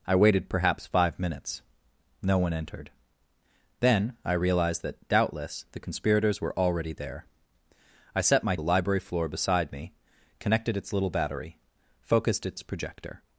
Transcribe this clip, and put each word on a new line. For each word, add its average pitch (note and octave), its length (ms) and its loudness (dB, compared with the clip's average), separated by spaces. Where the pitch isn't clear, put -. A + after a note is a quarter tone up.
I F#2+ 80 2
waited G2 340 4
perhaps F2 380 0
five F2 320 2
minutes. E2+ 420 -6
No F#2+ 160 2
one F2 140 0
entered. - 360 -8
Then A#2+ 340 2
I F2+ 80 0
realized F2 480 2
that - 260 -8
doubtless - 680 -2
the - 60 -10
conspirators G#2+ 640 0
were - 160 -2
already E2+ 360 0
there. C#2+ 320 -10
I F#2+ 60 0
set C3+ 220 2
my G2 120 0
the D#2 60 -8
library F#2 380 2
floor E2+ 280 -2
beside E2+ 440 -2
me; C#2+ 220 -12
connected A2 380 0
its - 160 -6
little F#2+ 160 0
battery; D2+ 480 -4
focused - 460 0
its - 160 -8
projector. - 600 -10